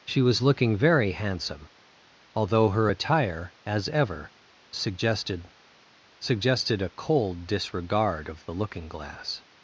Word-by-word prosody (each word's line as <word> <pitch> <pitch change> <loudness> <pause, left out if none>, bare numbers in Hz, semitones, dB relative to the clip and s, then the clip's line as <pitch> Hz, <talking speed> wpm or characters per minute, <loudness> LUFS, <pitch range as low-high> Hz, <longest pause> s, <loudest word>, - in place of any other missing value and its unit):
She 135 - +1
was 125 -3 +4
looking 130 -4 +4
very 145 - +5
handsome, 95 -5 -5 0.7
although 110 0 +4
her 110 +2 +3
attire, 100 - 0
as 105 -1 -1
ever, 150 -5 -1 0.4
suggested 95 -3 -2 0.7
suggested 120 -3 +1
a 95 - -3
cold 95 - -1
disregard 90 -2 -1
of 80 +1 -12
the 85 - -9
looking 90 -4 -6
glass. - - -8
105 Hz, 120 wpm, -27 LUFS, 90-120 Hz, 0.7 s, very